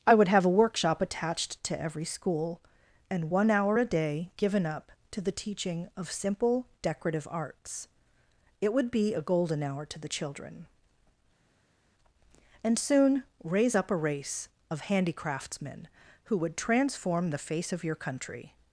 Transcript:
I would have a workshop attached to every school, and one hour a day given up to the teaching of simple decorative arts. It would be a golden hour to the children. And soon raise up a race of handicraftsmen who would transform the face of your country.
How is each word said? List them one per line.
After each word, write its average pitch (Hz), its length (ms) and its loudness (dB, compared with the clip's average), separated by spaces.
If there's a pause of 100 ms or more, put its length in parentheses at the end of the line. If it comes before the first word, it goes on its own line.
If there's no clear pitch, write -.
I 233 80 10
would 208 140 6
have 190 160 6
a 185 140 6
workshop 196 420 2
attached - 600 -6
to 160 160 -6
every 151 260 -6
school, 170 560 -4 (480)
and 165 220 -2
one 202 220 4
hour 202 280 4
a 247 80 4
day 160 520 -2
given 202 280 0
up 156 260 -8 (200)
to 208 100 -8
the 180 100 -2
teaching 180 560 -6 (100)
of 175 140 -8
simple 240 560 0 (140)
decorative 160 500 -4
arts. - 560 -10 (760)
It 220 120 2
would 247 180 2
be 208 220 2
a 170 80 -2
golden 165 420 0
hour 143 240 -6
to - 120 -14
the 151 100 -10
children. 160 580 -8 (1900)
And 233 160 2
soon 277 460 6 (180)
raise 208 340 2
up 190 160 2
a 190 60 2
race 147 520 -4 (220)
of 156 120 -6
handicraftsmen 160 1040 -4 (400)
who 214 120 -2
would 160 200 -2
transform 190 720 0
the 147 80 -2
face 165 340 -4
of 170 120 -6
your 160 120 -2
country. - 580 -10 (180)